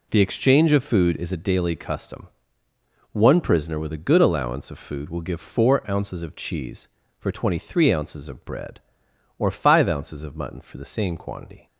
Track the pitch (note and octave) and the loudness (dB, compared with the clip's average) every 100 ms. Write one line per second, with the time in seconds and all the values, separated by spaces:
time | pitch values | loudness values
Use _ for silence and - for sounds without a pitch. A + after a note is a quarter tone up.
0 | _ G#2+ G2 - C3+ C#3 D#3+ D3 - G#2+ | _ 2 2 2 4 4 6 2 2 2
1 | F2 E2 E2+ F2 - F#2 F2 E2+ - D#2 | 2 0 -4 -4 0 0 0 -4 -6 -8
2 | - - - _ _ _ _ _ _ _ | -8 -16 -16 _ _ _ _ _ _ _
3 | _ G#2+ A2+ E3+ - F2 D#2 D#2 D#2 D#2 | _ 4 6 6 4 0 0 -6 -4 -6
4 | E2+ F3 C#3 D#2 B1 C2 - C#2+ - C#2+ | 2 4 4 2 -2 -6 -8 -16 -8 -8
5 | D2 E2+ E2+ E2+ - - A#2 C3+ - G2+ | -6 -6 -6 -8 -4 2 2 2 0 -4
6 | G2 F2 E2 - - E2 B1 A1+ - _ | -4 -6 -8 -10 -6 -6 -6 -12 -18 _
7 | _ _ G2+ - A2 E2+ - F3 D3 E2 | _ _ -6 -2 -2 -2 -2 2 2 2
8 | - D2 C#2+ C2 - B1 G1+ - _ _ | -2 -10 -12 -14 -10 -10 -10 -14 _ _
9 | _ _ _ _ G2+ - D3 D#3+ A2 D2 | _ _ _ _ -4 2 4 4 4 0
10 | C#2+ D2 D2+ D2+ C#2+ A#1+ - - C#2 - | -4 -10 -10 -8 -8 -8 -16 -14 -10 -4
11 | G2 E2 - G1+ - - _ | -4 -4 -8 -12 -14 -20 _